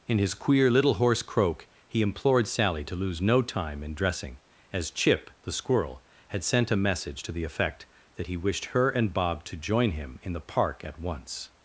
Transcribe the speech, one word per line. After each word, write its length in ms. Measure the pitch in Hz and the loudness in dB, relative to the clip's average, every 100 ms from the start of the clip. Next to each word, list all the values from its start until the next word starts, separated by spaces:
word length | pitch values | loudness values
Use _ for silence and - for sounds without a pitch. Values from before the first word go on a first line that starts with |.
| - | 0
In 100 | 110 | 2
his 160 | 98 | 2
queer 380 | - - 139 131 | 0 2 6 6
little 240 | 123 143 | 6 4
hoarse 260 | 95 123 113 | 4 4 2
croak 460 | - - 92 80 - _ _ | 0 2 2 0 -12 _ _
he 140 | 117 | 0
implored 460 | 104 95 139 127 107 | 0 2 4 4 2
Sally 360 | - 104 78 | 2 2 0
to 100 | 76 | -4
lose 260 | 90 95 82 | -4 -4 0
no 200 | 98 127 | 4 4
time 420 | 123 101 80 73 | 2 -4 -4 -6
in 100 | 76 | -8
dressing, 460 | 78 95 - 71 65 _ _ _ | 0 0 0 -10 -14 _ _ _
as 180 | 95 80 | -6 -6
Chip, 380 | - - 104 - _ | 0 2 2 -2 _
the 100 | - | -10
squirrel, 500 | - - 123 73 65 _ _ _ | -8 0 0 0 -8 _ _ _
had 160 | 101 | -6
sent 280 | - 123 117 | 0 0 2
a 40 | 101 | 2
message 480 | 98 90 - 73 | 0 -2 -6 -10
to 100 | - | -8
the 120 | 82 | -6
effect 420 | 80 - 87 - - _ _ - | -6 -2 -2 -2 -20 _ _ -10
that 100 | 85 | -6
he 100 | 87 | -2
wished 300 | 95 95 - | -2 -4 -2
her 240 | 123 131 | 0 0
and 240 | 127 110 | 2 0
Bob 300 | 87 87 82 - | 0 -2 -4 -8
to 100 | 82 | -10
join 360 | 73 113 120 | -2 0 0
him 280 | 78 67 - | -2 -8 -10
in 100 | 95 | -8
the 80 | 85 | -8
park 440 | - - 90 73 | -4 -2 -2 -4
at 140 | 76 69 | -14 -8
once. 520 | 87 78 - - - _ | -8 -8 -10 -14 -14 _